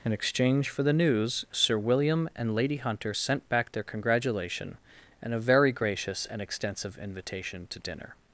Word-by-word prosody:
In 115 - 0
exchange 130 +5 +2
for - - -3
the 145 +1 +3
news, 130 -7 +2
Sir 115 - +4
William 145 +9 +2
and 115 -2 -3
Lady 135 +6 +1
Hunter 115 -5 -4
sent 135 +7 0
back 120 0 +1
their 110 - -5
congratulation, 110 -4 -2 0.4
and 115 +1 -5
a 115 - -1
very 130 +4 +6
gracious 100 -5 -2
and 110 - -8
extensive 100 0 -5
invitation 95 -2 -9
to - - -8
dinner. - - -10
115 Hz, 165 wpm, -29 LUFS, 105-130 Hz, 0.4 s, very